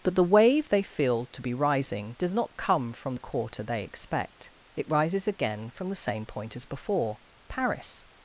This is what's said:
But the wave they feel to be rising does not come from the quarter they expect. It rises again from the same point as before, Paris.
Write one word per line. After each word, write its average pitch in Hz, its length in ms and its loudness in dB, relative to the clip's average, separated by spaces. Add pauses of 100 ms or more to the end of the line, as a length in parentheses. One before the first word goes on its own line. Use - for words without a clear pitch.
But 180 120 2
the 185 80 6
wave 226 460 6
they 202 120 4
feel 123 500 0
to - 100 -12
be 120 120 -4
rising 127 640 0
does 180 160 -2
not 226 240 -2
come 135 360 0
from 127 240 -6
the 123 60 -4
quarter 113 460 -4
they 113 180 -4
expect. - 680 -4 (260)
It 147 140 -6
rises 165 360 2
again 113 440 -2
from - 180 -8
the 196 80 -4
same 107 300 -2
point 110 280 -8
as - 120 -8
before, 135 520 -2 (300)
Paris. - 580 -4 (180)